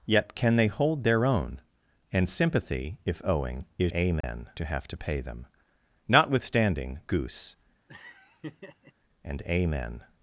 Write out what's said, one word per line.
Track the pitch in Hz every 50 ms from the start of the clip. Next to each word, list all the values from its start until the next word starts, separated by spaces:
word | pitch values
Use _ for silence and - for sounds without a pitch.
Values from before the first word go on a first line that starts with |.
| _
Yet | - 107 107 - - -
can | - - 113 117
they | 117 113
hold | 104 - - 143 156 160 143 110
their | 113 113 110 117
own; | 135 131 92 65 58 65 - _ _ _ _ _ _ _ _ _ _
and | - 95 90
sympathy, | 90 - - 170 165 - 120 - - 71 64 65 76 107 - _
if | - 87 - -
owing, | - 87 76 69 64 62 65 67 _ _
is | - 90 87
amen | - 85 87 90 82 78 - 60 57 57 58 - _
to | - 78
have | 73 78 67 -
to | - -
pay | - - - 76 69
them, | 64 64 57 58 64 - _ _ _ _ _ _ _ _ _ _ _
notwithstanding, | - - 143 160 - 135 127 - - - 117 110 101 85 73 64 65 65 76 _
goose, | - 98 82 65 62 - - - - - _ _ _ _ _ _ _ - - - - - - _ _ _ _ - 156 - _ 190 - - _ _ - _ _ _ _ _ _ _
and | 85 71 71 -
amen. | - 85 90 90 82 73 69 60 58 58 58 - _ _ _